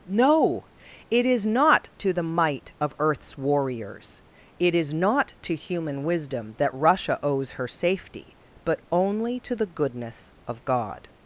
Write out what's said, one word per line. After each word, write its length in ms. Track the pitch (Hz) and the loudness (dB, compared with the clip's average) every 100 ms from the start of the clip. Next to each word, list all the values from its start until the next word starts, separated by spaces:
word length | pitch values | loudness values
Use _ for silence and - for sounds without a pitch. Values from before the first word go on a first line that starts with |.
No! 640 | 180 202 262 320 226 107 - - - - - | -2 2 4 4 2 0 -8 -20 -20 -20 0
it 160 | 240 247 | 2 4
is 180 | 247 | 2
not 460 | 208 226 302 262 - - | 2 4 4 4 0 -4
to 120 | 196 | -2
the 120 | 175 | 0
might 500 | 165 170 160 139 - - | 0 2 2 0 -8 -4
of 140 | 147 - | -4 0
earth's 400 | 156 143 - - | 0 0 -6 -4
warriors, 880 | 135 143 135 120 101 95 - - - - - - | 0 0 0 -4 -8 -8 -6 -6 -10 -20 -20 0
it 160 | 180 | 2
is 200 | 170 151 | 2 0
not 420 | 156 190 269 - - | 0 2 2 -2 -6
to 120 | - | -6
human 480 | 160 - 175 160 139 | -6 -4 -4 -4 -4
wisdom 520 | 147 175 143 131 110 110 | 0 -2 -2 -6 -6 -2
that 160 | 143 | -2
Russia 460 | 131 156 185 - 139 | 4 4 4 0 -2
owes 300 | 143 139 135 | 0 0 -2
her 160 | - 123 | -6 -6
safety, 680 | - 175 190 - 101 - - - - | 0 0 0 -6 -16 -16 -20 -20 -6
but 180 | - 160 - | -2 -2 0
only 480 | 175 190 208 233 247 | 0 2 0 -4 -4
to 140 | - | -4
the 120 | 233 208 | -2 -4
goodness 680 | - 135 120 117 - - - - | 0 -2 -2 -6 -6 -6 -8 -10
of 180 | 120 | -8
God." 440 | - 127 107 62 - - | -2 -2 -2 -10 -16 -20